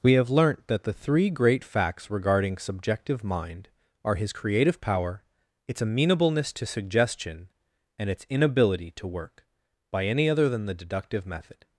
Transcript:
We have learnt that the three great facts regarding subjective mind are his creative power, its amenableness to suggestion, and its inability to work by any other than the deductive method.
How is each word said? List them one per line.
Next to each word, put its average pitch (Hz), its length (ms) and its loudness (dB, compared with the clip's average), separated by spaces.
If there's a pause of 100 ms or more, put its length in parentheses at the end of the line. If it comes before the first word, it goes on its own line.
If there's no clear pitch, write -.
We 127 100 8
have 127 160 4
learnt 147 380 2
that 110 160 -2
the 107 100 -2
three 165 360 0
great 127 340 2
facts - 460 -4
regarding 98 480 2
subjective 110 680 -4
mind 87 460 -6 (340)
are 107 120 0
his 101 180 -4
creative 113 480 0
power, 92 440 -4 (440)
its - 140 -6
amenableness 151 720 0
to - 120 -6
suggestion, 95 840 -2 (480)
and 104 100 -4
its - 220 -4
inability 120 600 2
to - 140 -14
work 87 400 -10 (440)
by 95 160 -2
any 143 240 2
other 151 180 2
than 113 180 -2
the 98 80 -4
deductive 90 520 -6
method. - 400 -14 (140)